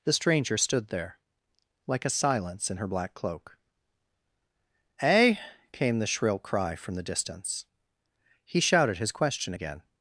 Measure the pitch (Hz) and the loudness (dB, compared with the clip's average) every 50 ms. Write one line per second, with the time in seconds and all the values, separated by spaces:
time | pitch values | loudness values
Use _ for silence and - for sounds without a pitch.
0 | _ 151 151 - - 180 160 151 123 - 110 107 - - - 127 107 - - 90 | _ 0 0 2 2 2 2 2 2 0 0 0 0 2 0 -2 -2 -2 -6 -6
1 | 85 85 - _ _ _ _ _ _ _ _ _ _ _ _ _ _ - 131 127 | -6 -8 -12 _ _ _ _ _ _ _ _ _ _ _ _ _ _ -4 -4 -2
2 | - 139 - - - 143 131 113 92 90 90 95 - - 95 90 107 95 95 92 | -2 -2 -2 0 2 2 2 0 -2 -6 -8 -6 -6 -6 -4 -4 -4 -2 -2 -2
3 | 90 92 _ - - 92 85 76 _ - - _ _ _ _ _ _ _ _ _ | -4 -4 _ -6 -6 -6 -6 -6 _ -20 -20 _ _ _ _ _ _ _ _ _
4 | _ _ _ _ _ _ _ _ _ _ _ _ _ _ _ _ _ _ _ - | _ _ _ _ _ _ _ _ _ _ _ _ _ _ _ _ _ _ _ 0
5 | 139 147 185 214 240 247 214 - - - - _ _ _ - - 143 123 117 113 | 2 4 6 6 6 6 4 2 -6 -16 -20 _ _ _ -4 0 0 2 2 2
6 | 107 - - - 120 110 101 98 - - - 101 95 82 85 - - - 92 92 | 0 -2 -2 0 0 0 0 0 -4 -2 -2 -2 0 -2 -4 -8 -8 -8 -8 -6
7 | 87 95 87 - - - 82 90 - - - - - _ _ _ _ _ _ _ | -6 -4 -6 -6 -6 -6 -12 -12 -10 -10 -10 -10 -12 _ _ _ _ _ _ _
8 | _ _ _ _ _ _ _ _ _ _ - 175 - - 185 170 151 117 95 82 | _ _ _ _ _ _ _ _ _ _ -2 0 4 6 6 6 6 4 2 0
9 | 113 104 - - 156 143 - - - - 90 87 95 76 73 80 _ _ _ _ | -4 -4 -2 0 -2 -2 0 -4 -6 -8 -6 -6 -6 -8 -8 -10 _ _ _ _